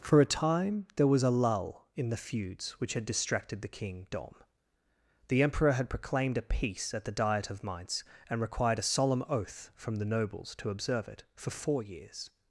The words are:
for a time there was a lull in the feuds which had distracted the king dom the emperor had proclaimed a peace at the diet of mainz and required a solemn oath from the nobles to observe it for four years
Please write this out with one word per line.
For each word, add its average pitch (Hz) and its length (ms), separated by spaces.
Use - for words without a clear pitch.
for - 180
a 143 60
time 190 680
there 143 120
was 139 140
a 127 80
lull 117 640
in 120 140
the 113 80
feuds 101 540
which - 140
had 113 100
distracted 104 560
the 107 60
king 92 420
dom 82 240
the 127 160
emperor 147 300
had 127 180
proclaimed 131 480
a - 20
peace - 540
at 107 100
the 110 80
diet 107 380
of 101 120
mainz 90 400
and 117 140
required 113 380
a - 140
solemn 135 360
oath - 460
from 110 220
the 104 140
nobles 107 440
to - 160
observe 107 360
it - 180
for - 160
four 143 320
years - 480